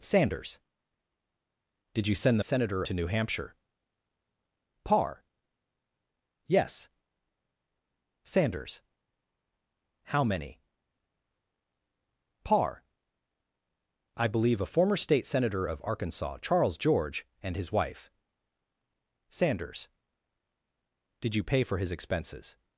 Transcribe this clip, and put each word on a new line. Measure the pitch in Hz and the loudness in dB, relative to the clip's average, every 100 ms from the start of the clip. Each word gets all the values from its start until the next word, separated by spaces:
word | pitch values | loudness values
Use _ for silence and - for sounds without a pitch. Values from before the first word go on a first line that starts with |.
Sanders. | - 196 123 87 - - _ _ _ _ _ _ _ _ _ _ _ _ _ | 4 4 4 0 -8 -14 _ _ _ _ _ _ _ _ _ _ _ _ _
Did | 113 104 | -2 2
you | |
send | 101 135 113 | 2 4 4
senator | - 131 113 95 | 2 0 0 -2
to | 87 | -2
New | 90 85 | -2 0
Hampshire? | 110 110 - 69 _ _ _ _ _ _ _ _ _ _ _ _ _ | -2 -2 -4 -8 _ _ _ _ _ _ _ _ _ _ _ _ _
Parr. | - 208 90 - _ _ _ _ _ _ _ _ _ _ _ _ - | 0 2 2 -6 _ _ _ _ _ _ _ _ _ _ _ _ 2
Yes. | 175 - - - _ _ _ _ _ _ _ _ _ _ _ _ _ | 2 2 -6 -8 _ _ _ _ _ _ _ _ _ _ _ _ _
Sanders. | - 196 139 87 62 - _ _ _ _ _ _ _ _ _ _ _ _ - | 0 2 2 -2 -10 -14 _ _ _ _ _ _ _ _ _ _ _ _ -4
How | 143 | 0
many? | 123 92 71 - _ _ _ _ _ _ _ _ _ _ _ _ _ _ _ _ _ _ | 2 0 -4 -14 _ _ _ _ _ _ _ _ _ _ _ _ _ _ _ _ _ _
Parr. | - 214 85 - _ _ _ _ _ _ _ _ _ _ _ _ _ - | 0 2 2 -4 _ _ _ _ _ _ _ _ _ _ _ _ _ -2
I | 117 | 0
believe | 113 117 110 | 2 2 2
a | 95 | 2
former | - 190 196 | 2 2 2
State | - 143 - | 2 2 2
senator | 135 120 98 85 | 0 0 0 -2
of | 80 | -4
Arkansas, | 101 110 82 - 73 67 | -4 -4 -4 -4 -6 -6
Charles | - 175 120 82 | 0 2 2 0
George, | 151 123 76 - - _ | 2 2 0 -8 -12 _
and | 95 87 | -6 -6
his | 85 | -2
wife. | 104 73 - - _ _ _ _ _ _ _ _ _ _ _ _ | 0 0 -6 -20 _ _ _ _ _ _ _ _ _ _ _ _
...Sanders. | - 170 98 71 - - _ _ _ _ _ _ _ _ _ _ _ _ _ | -2 0 0 -6 -10 -14 _ _ _ _ _ _ _ _ _ _ _ _ _
Did | 120 | -2
you | 107 | -2
pay | 95 135 | 0 0
for | 120 90 | 0 -2
his | 90 | -2
expenses | 85 - 87 82 64 - - _ | -4 -4 -4 -4 -8 -14 -16 _